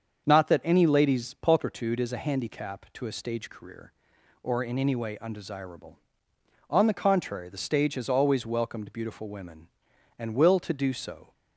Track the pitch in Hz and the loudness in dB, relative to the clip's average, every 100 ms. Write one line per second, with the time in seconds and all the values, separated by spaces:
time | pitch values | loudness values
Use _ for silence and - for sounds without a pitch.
0 | _ _ - 151 151 151 160 180 170 143 | _ _ 4 4 6 2 4 4 6 6
1 | 143 131 120 - - 160 117 - 117 117 | 4 2 -2 -4 2 2 2 -4 -4 -2
2 | 120 117 110 139 117 - 107 98 - - | -2 -4 -4 -4 -4 -8 -10 -10 -14 -10
3 | 117 - 127 117 - - 92 85 85 _ | -10 -8 -6 -6 -8 -16 -18 -18 -20 _
4 | _ _ _ _ - 120 120 127 139 123 | _ _ _ _ -4 -4 -2 0 0 0
5 | 113 107 113 104 95 98 92 85 80 82 | -4 -8 -10 -10 -10 -10 -12 -14 -18 -20
6 | _ _ _ _ _ _ _ 165 220 202 | _ _ _ _ _ _ _ 2 2 2
7 | 196 196 - 98 90 95 - 147 147 135 | 4 4 0 -10 -10 -10 -2 0 0 -2
8 | 120 131 143 135 117 117 117 113 104 113 | -2 2 2 2 0 -4 -4 -6 -8 -8
9 | 113 - 107 101 87 80 82 _ _ _ | -8 -8 -10 -10 -12 -16 -20 _ _ _
10 | _ - 113 110 170 190 - 139 135 127 | _ -10 -4 4 6 4 0 -2 -2 -2
11 | - 82 - _ _ | -10 -14 -20 _ _